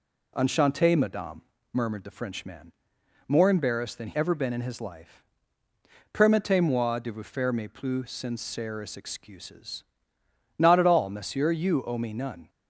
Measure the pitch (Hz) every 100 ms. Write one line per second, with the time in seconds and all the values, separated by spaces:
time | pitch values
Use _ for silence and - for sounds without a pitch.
0 | _ _ _ - 131 - 143 139 170 170
1 | 107 98 85 80 _ _ _ 127 117 104
2 | 95 - 110 92 - 82 80 _ _ _
3 | _ _ - 147 190 185 135 117 120 -
4 | 113 151 156 160 127 120 123 117 107 82
5 | 82 - _ _ _ _ _ _ _ -
6 | _ - 214 214 214 190 170 127 120 117
7 | 117 107 104 - 127 120 107 - 135 127
8 | 123 - 123 117 - - 113 110 104 104
9 | - - - 90 - - - - _ _
10 | _ _ _ _ _ - 165 175 175 170
11 | 98 101 101 135 151 165 185 151 117 120
12 | 113 110 135 87 82 _